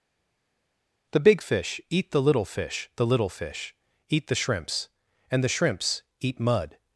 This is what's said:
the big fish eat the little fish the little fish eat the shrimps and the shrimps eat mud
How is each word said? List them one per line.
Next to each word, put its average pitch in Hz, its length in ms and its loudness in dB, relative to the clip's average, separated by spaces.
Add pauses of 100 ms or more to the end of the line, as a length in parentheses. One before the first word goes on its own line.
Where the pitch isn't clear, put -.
(1120)
the 151 100 2
big 185 200 8
fish - 480 -4
eat 180 220 -2
the 147 100 2
little 131 240 4
fish - 520 -8
the 120 100 2
little 117 220 2
fish - 440 -10 (360)
eat 156 180 -2
the 127 80 -2
shrimps - 540 -4 (420)
and 131 100 0
the 127 140 0
shrimps - 480 -2 (180)
eat 127 200 -4
mud 117 360 -2 (180)